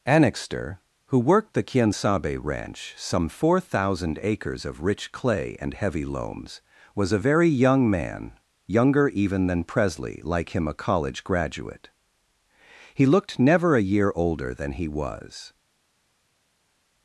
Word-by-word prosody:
Annixter, 145 -3 +2 0.3
who 130 - +3
worked 195 - +3
the - - +1
Quien 115 -6 +2
Sabe 70 -6 -1
ranch 65 - -8
some 85 -3 -2
four 160 - +2
thousand 95 - -2
acres 105 0 -4
of 70 - -10
rich 95 +2 -3
clay - - -2
and 70 0 -6
heavy 80 0 -4
loams 70 -2 -9 0.3
was 100 -2 -1
a 110 - +3
very 155 +8 +4
young 130 -3 +4
man, 95 -5 -3 0.3
younger 140 +5 +4
even 100 -2 0
than 85 -2 -1
Presley, - - -2
like 85 +1 -4
him 85 -4 -1
a 75 - -5
college 65 -2 -2
graduate. - - -5 1.0
He 135 - +4
looked 195 +4 +3
never 165 +4 +5
a 115 - +5
year 100 0 +2
older 80 -7 -2
than 70 +3 -7
he 85 +1 -6
was. 75 -4 -9
100 Hz, 140 wpm, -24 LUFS, 80-135 Hz, 1.0 s, never